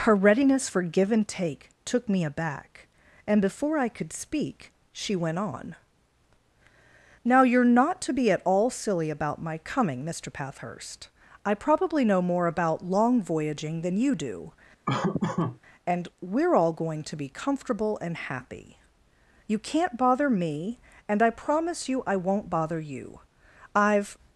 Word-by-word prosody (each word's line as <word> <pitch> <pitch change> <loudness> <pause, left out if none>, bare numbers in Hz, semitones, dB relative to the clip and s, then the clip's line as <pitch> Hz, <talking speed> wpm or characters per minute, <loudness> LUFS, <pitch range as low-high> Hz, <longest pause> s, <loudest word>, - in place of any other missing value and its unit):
Her 220 -2 +6
readiness 265 +7 +5
for 185 - 0
give 190 +4 +1
and 220 -3 +3
take 170 -7 -6
took 245 -1 -2
me 190 -4 +1
aback, 155 -1 -7 0.4
and 210 0 +5
before 290 +11 0
I 255 -5 +1
could 185 -5 -10
speak 305 -3 -6 0.2
she 215 - -4
went 170 -2 -2
on: 210 - -7 1.5
"Now 255 +2 +8
you're 250 -1 +6
not 250 +10 +5
to 315 - -2
be 250 -6 +3
at 170 - +2
all 195 +7 +4
silly 195 -10 -2
about 150 -1 -4
my 160 -1 -6
coming, 160 - -2
Mister 165 -1 -8
Pathurst. - - -11 0.4
I 205 - +2
probably 310 - +2
know 195 -4 +4
more 175 -1 +1
about 170 +1 -1
long 230 +5 +4
voyaging 155 -2 -4
than 180 +2 -2
you 260 +4 +2
do, - - -9 1.3
and 175 0 -2
we're 275 - +2
all 165 - +5
going 160 -2 -5
to 170 - -9
be 140 -2 -7
comfortable 220 - -3
and 170 0 -5
happy. - - -10 0.7
You 215 0 -1
can't 310 - -1
bother 255 +3 +4
me, 180 - -2 0.3
and 210 +1 +1
I 230 0 +6
promise 315 +5 -2
you 260 -1 0
I 195 - +2
won't 195 +2 -1
bother 165 -1 -1
you. 135 -7 -12 0.6
I've 205 0 +3
205 Hz, 155 wpm, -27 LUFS, 165-250 Hz, 1.5 s, Now